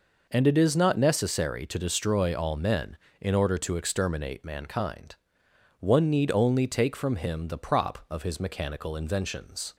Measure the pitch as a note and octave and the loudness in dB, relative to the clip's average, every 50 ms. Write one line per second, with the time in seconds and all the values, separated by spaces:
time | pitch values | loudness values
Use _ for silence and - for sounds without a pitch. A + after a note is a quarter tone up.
0 | _ _ _ _ _ _ - E3+ C3 C#3+ C#3+ D#3 E3 D#3+ C#3+ E3 F3+ F#3 - G#2 | _ _ _ _ _ _ 0 4 4 4 6 6 4 4 4 2 4 4 4 6
1 | B2+ D3+ - - G#2+ F2+ - - E2 C#2+ A#1+ B1 C2+ - - F2+ F2+ F2 - - | 4 4 4 2 -2 -2 0 0 -2 -2 -2 -6 -8 -6 -6 -4 -2 -2 -2 -2
2 | - G#2+ G#2+ G2+ F#2 F2 E2 B1+ E2 D#2+ D#2 D#2 D#2 G#2 A2+ D#2+ A#1 - D2 - | 0 2 2 4 2 2 0 0 -2 -2 -2 0 0 0 0 0 -2 -6 -14 -20
3 | _ _ _ _ - G2+ G2 G2 G2+ F#2+ F#2 E2+ - - F2 E2 - - - - | _ _ _ _ -2 0 2 4 4 2 2 0 0 -2 -4 -4 -4 -4 -2 0
4 | F#2 F#2 D#2+ D2+ D2 C2+ C2+ - - D#2 D2+ C#2+ C#2+ D2 - A#2 G#2+ D#2 G#1 - | 0 0 -2 -4 -4 -6 -8 -10 -10 -10 -10 -10 -10 -6 -6 -4 -4 -4 -6 -10
5 | - - - _ _ _ _ _ _ _ _ _ _ _ _ _ - F#2 A#2 D3+ | -18 -20 -20 _ _ _ _ _ _ _ _ _ _ _ _ _ 2 4 4 4
6 | E3 D#3 D3+ C#3+ C#3+ C#3+ - G2+ A#2 B2 B2+ C3 B2+ B2+ - - A#2 C#3+ - - | 6 4 2 2 2 2 2 4 4 4 4 2 0 0 0 0 0 0 0 -4
7 | - C3+ B2 E2 D#2+ F2+ D#2+ D#2+ E2 E2 E2 D2+ - - D3 B2 - - - - | -2 -2 -2 -2 -2 -4 -4 -4 -4 -6 -8 -8 -4 0 0 0 0 -2 -8 -12
8 | - _ D#2 E2 - F#2 D#2+ - F#2 F#2 - - D2+ C#2+ C#2+ - - E2 D#2 D#2 | -12 _ -10 -6 -4 -6 -4 -4 -6 -6 -4 -6 -6 -6 -6 -8 -8 -6 -6 -6
9 | D#2+ D#2 G2+ G2 F#2 - - - - - - - - - - | -4 -2 -2 -2 -2 -4 -6 -10 -12 -12 -12 -12 -12 -10 -10